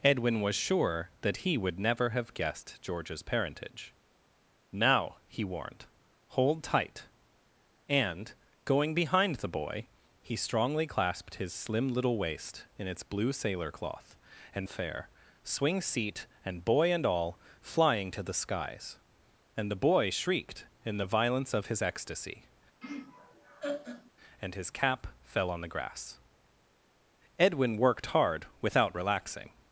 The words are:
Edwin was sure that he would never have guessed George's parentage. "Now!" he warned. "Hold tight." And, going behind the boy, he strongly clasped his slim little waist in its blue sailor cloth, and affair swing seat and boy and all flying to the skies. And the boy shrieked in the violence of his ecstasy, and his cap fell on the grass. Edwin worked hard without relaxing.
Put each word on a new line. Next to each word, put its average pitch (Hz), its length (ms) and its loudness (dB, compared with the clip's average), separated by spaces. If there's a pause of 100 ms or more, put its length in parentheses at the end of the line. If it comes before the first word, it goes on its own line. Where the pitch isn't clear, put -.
Edwin 120 380 6
was 101 140 2
sure 87 560 0 (100)
that 101 160 2
he 175 200 0
would 92 220 0
never 117 300 2
have 117 240 -4
guessed - 480 -6
George's 85 400 -6
parentage. - 720 -4 (760)
"Now!" 110 460 2 (100)
he - 160 -6
warned. 90 420 -8 (440)
"Hold 151 340 2
tight." - 440 -2 (800)
And, 110 460 0 (320)
going 147 300 2
behind 175 400 2
the - 120 -6
boy, 78 400 -6 (360)
he 117 120 -4
strongly 139 520 0
clasped - 480 -2
his 92 180 -4
slim 113 340 -2
little 123 300 2
waist 80 480 -4 (140)
in 101 80 -4
its 92 160 -6
blue 107 280 0
sailor 90 400 -2
cloth, - 460 -10 (380)
and 98 120 -4
affair - 480 -6 (320)
swing 170 400 0
seat - 440 -4 (160)
and 90 220 -6
boy 147 260 4
and 170 140 0
all 87 340 0 (220)
flying 113 520 2
to 101 100 -8
the 90 120 -6
skies. - 640 -6 (560)
And 104 160 -4
the 101 160 0
boy 151 220 6
shrieked - 580 -4 (160)
in 104 140 -4
the 101 100 0
violence 120 460 2
of 107 140 0
his 110 160 -2
ecstasy, - 640 -6 (2000)
and 95 120 -6
his 95 160 -8
cap - 380 -2 (140)
fell 92 280 0
on 85 120 -4
the 82 60 -6
grass. - 520 -8 (1160)
Edwin 135 400 6
worked 123 300 4
hard 92 400 2 (120)
without 104 340 4
relaxing. 95 580 -2 (200)